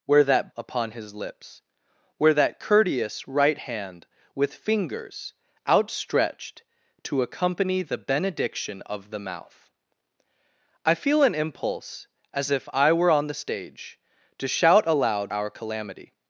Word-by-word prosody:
Where 145 Hz, +1 st, +7 dB
that 135 Hz, -1 st, +2 dB
upon 115 Hz, -3 st, -4 dB
his 105 Hz, -2 st, -12 dB
lips? 105 Hz, -, -11 dB, 0.6 s
Where 155 Hz, +1 st, +6 dB
that 150 Hz, -, +2 dB
courteous 210 Hz, -, +2 dB
right 145 Hz, +2 st, +3 dB
hand 100 Hz, -8 st, -8 dB, 0.3 s
with 140 Hz, +1 st, 0 dB
fingers 210 Hz, -7 st, -4 dB, 0.3 s
outstretched -, -, +1 dB, 0.4 s
to 135 Hz, -, -1 dB
accompany 185 Hz, +7 st, -1 dB
the 160 Hz, -, -4 dB
benediction 135 Hz, -, -2 dB
of 105 Hz, 0 st, -9 dB
the 105 Hz, -, -6 dB
mouth. 100 Hz, -2 st, -11 dB, 1.1 s
I 160 Hz, +1 st, +5 dB
feel 290 Hz, -, +3 dB
an 265 Hz, -, +5 dB
impulse, 155 Hz, -2 st, -5 dB, 0.3 s
as 140 Hz, 0 st, -2 dB
if 140 Hz, -2 st, 0 dB
I 140 Hz, +4 st, +5 dB
were 175 Hz, +1 st, +4 dB
on 150 Hz, -1 st, +3 dB
the 150 Hz, -, -5 dB
stage, -, -, -8 dB, 0.4 s
to 135 Hz, -, -4 dB
shout 175 Hz, +9 st, +6 dB
aloud 115 Hz, -11 st, +1 dB
our 105 Hz, 0 st, -3 dB
calamity. 110 Hz, -3 st, -8 dB
140 Hz, 135 wpm, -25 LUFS, 110-165 Hz, 1.1 s, Where